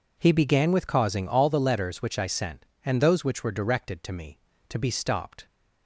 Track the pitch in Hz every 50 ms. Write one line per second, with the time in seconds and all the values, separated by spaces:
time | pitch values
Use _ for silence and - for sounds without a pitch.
0 | _ _ _ _ - 170 160 156 151 127 147 135 147 170 185 185 - - - 135
1 | 113 101 92 101 92 - 117 127 139 156 151 147 131 131 123 104 95 90 87 -
2 | - 113 - - 98 90 - - 104 85 76 - _ _ _ _ _ 139 127 123
3 | 143 160 180 175 - 139 120 - - 117 95 113 101 107 123 123 _ - 95 82
4 | - - 92 87 80 73 - _ _ _ _ _ _ _ - 117 123 127 - -
5 | - - 113 87 85 - - - - _ _ _ _ _ _ _ _